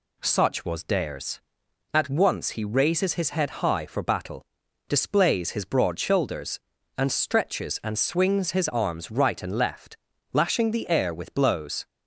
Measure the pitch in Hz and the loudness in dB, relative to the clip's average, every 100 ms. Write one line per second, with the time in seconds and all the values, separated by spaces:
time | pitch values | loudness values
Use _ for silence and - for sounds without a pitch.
0 | _ _ - - 147 - - 82 - 98 | _ _ -2 2 2 0 -4 -6 -2 -2
1 | 78 69 - - _ _ _ _ _ 156 | -2 -6 -10 -12 _ _ _ _ _ -2
2 | 139 143 190 101 - - 104 120 151 165 | 0 2 2 2 -4 -4 -2 2 2 0
3 | 185 - 160 160 143 - 165 92 78 - | -2 -2 -2 -2 -2 0 0 0 -2 -4
4 | 92 98 - 71 _ _ _ _ _ 143 | -2 -2 -2 -12 _ _ _ _ _ -2
5 | - 202 180 98 85 107 98 135 98 85 | 2 4 4 4 0 -4 0 2 2 0
6 | - 196 131 80 69 - _ _ _ - | 0 2 2 -4 -6 -10 _ _ _ -2
7 | 135 - - 226 - - 82 - 110 107 | 0 0 0 0 0 -6 -6 -4 -4 -4
8 | - 175 185 202 185 190 170 120 98 82 | -2 2 2 2 0 -2 0 0 0 -2
9 | - 110 135 90 95 107 107 - - - | -4 2 2 0 -4 0 0 -2 -20 -20
10 | _ _ _ 135 165 - 226 226 - 160 | _ _ _ 0 2 2 0 0 0 2
11 | 90 82 82 - 135 87 76 - - _ | 2 -2 -4 2 2 2 -4 -10 -12 _